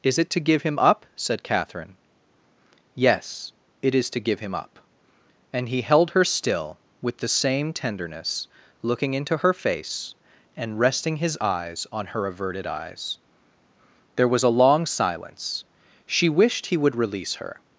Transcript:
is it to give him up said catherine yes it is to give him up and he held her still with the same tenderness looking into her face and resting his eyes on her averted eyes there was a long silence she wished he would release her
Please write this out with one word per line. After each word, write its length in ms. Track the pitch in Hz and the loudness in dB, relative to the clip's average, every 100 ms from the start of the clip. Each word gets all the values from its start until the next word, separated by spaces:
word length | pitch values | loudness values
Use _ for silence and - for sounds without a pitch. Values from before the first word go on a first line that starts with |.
is 140 | 135 127 | 2 2
it 120 | 160 | 0
to 80 | 175 | 0
give 240 | 151 156 | 2 2
him 160 | 160 147 | 2 4
up 260 | 135 - _ | 4 4 _
said 280 | - - - | -10 -4 -4
catherine 540 | - 101 82 87 85 95 _ _ _ _ _ _ _ _ _ | 0 0 0 -10 -14 -18 _ _ _ _ _ _ _ _ _
yes 560 | - 123 95 - - - _ _ _ | 2 4 4 -2 -14 -16 _ _ _
it 100 | 131 | 2
is 160 | 131 120 | 2 0
to 80 | 123 | -2
give 200 | 110 101 | -2 -2
him 160 | 104 | -2
up 240 | 87 - - _ _ _ _ _ _ _ | -6 -8 -20 _ _ _ _ _ _ _
and 160 | 123 123 | -6 -2
he 120 | 127 | -4
held 300 | 117 151 170 | 4 4 6
her 140 | - | 4
still 540 | - - 127 90 78 87 _ _ | 2 0 -2 -2 -4 -12 _ _
with 180 | 123 - | -6 -4
the 80 | 117 | -4
same 440 | - 135 135 151 | 0 0 0 -2
tenderness 760 | 156 123 101 85 80 - - - _ _ _ | -4 -6 -6 -8 -8 -8 -8 -12 _ _ _
looking 320 | 117 120 139 | -4 -2 -2
into 240 | 135 143 156 | -2 -2 0
her 160 | 180 | 0
face 640 | 180 110 82 - - - - _ _ _ - | 0 -2 -4 -6 -10 -10 -16 _ _ _ -8
and 220 | 117 107 | -6 2
resting 380 | 123 - 160 156 | 2 2 -4 -2
his 200 | 170 151 | -4 -2
eyes 460 | 107 87 85 85 - | -2 -2 -6 -10 -8
on 160 | 110 95 | -8 -6
her 180 | 113 | -4
averted 400 | 98 90 95 92 | -4 -4 -6 -4
eyes 540 | 90 78 82 95 - - _ _ _ _ _ _ _ _ _ | -6 -6 -8 -10 -10 -10 _ _ _ _ _ _ _ _ _
there 140 | - 123 | 0 2
was 140 | 123 | 4
a 140 | 123 117 | 4 6
long 300 | 131 151 165 | 6 6 0
silence 760 | - 92 82 - - - - - _ _ _ - | -2 -2 -2 -12 -12 -10 -10 -12 _ _ _ -6
she 220 | - 170 | 0 2
wished 360 | 151 226 - - | 4 4 2 -2
he 100 | 165 | 2
would 200 | 143 117 | 2 2
release 380 | 113 98 85 | -2 -2 -6
her 260 | - 92 - _ | -8 -10 -12 _